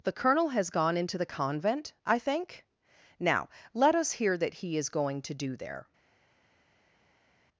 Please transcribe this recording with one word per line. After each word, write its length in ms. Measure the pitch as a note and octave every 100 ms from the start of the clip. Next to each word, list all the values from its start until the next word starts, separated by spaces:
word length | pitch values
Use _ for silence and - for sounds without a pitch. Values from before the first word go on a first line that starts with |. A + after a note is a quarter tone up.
The 80 | -
Colonel 380 | - B3+ D4 E4
has 200 | B3 F3+
gone 280 | F3+ D#3 F3
into 200 | F3 F3
the 80 |
convent, 680 | F3 - C3+ D3+ F#3+ C#4 D4 _
I 120 | - A#3
think? 480 | C#4 D4+ F4+ - _ _ _ _ - _
Now 300 | F3 A#2 C#2 - -
let 200 | A3 C#4
us 200 | E4 D#4
hear 240 | - G#3+ F3+
that 180 | E3
he 220 | - F3+ D#3
is 120 | C#3+
going 320 | D#3 C#3+ C#3
to 100 | -
do 220 | C#3+ C3+
there." 320 | B2+ - C2+ - _ _ _ _ _ _ _ _ _ _ _ _ _ _ _ _